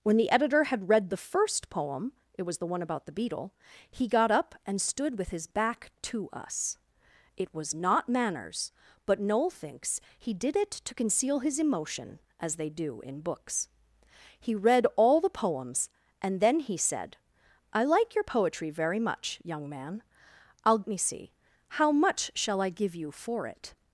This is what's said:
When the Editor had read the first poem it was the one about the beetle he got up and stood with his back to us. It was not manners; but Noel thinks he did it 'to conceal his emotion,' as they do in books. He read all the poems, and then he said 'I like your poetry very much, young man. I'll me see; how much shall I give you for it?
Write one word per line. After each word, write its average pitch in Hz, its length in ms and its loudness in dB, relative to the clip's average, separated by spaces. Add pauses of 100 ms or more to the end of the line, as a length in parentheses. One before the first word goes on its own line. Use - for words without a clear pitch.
When 214 140 6
the 226 140 4
Editor 285 340 4
had 202 240 -4
read 214 200 4
the 190 80 -4
first - 520 -2
poem 151 440 -6 (240)
it 190 60 -6
was 170 160 -4
the 175 60 -6
one 175 160 -4
about 165 240 -6
the 156 60 -14
beetle 196 420 -6 (360)
he - 180 -4
got 226 240 4
up 247 240 2 (100)
and 196 160 -2
stood 269 380 -2
with 180 100 -4
his 165 160 -6
back 220 460 -4 (100)
to 208 320 -6
us. - 440 -6 (600)
It 185 160 -6
was 156 220 -6
not 180 340 2
manners; 196 640 -2 (340)
but 196 140 4
Noel 214 320 0
thinks - 500 -8 (160)
he - 160 -6
did 240 220 -2
it 403 160 0
'to - 240 -12
conceal 262 420 0
his 269 220 -2
emotion,' 180 600 -2 (200)
as 160 160 -4
they 156 160 -4
do 156 300 -6
in 139 200 -12
books. - 480 -6 (720)
He 226 160 -4
read 220 400 6
all 254 260 6
the 359 80 2
poems, 131 640 -4 (280)
and 190 200 -2
then 247 220 4
he 208 160 -4
said - 400 -4 (540)
'I 220 120 0
like 339 320 2
your 415 80 2
poetry 175 480 0
very 165 280 -2
much, - 440 -4
young 151 260 -8
man. 147 320 -10 (600)
I'll 220 220 6
me 202 120 -4
see; - 340 -4 (360)
how 302 220 4
much 302 440 4
shall 196 260 0
I 190 80 2
give 185 260 -2
you 156 180 -6
for 233 340 -6
it? - 280 -12 (200)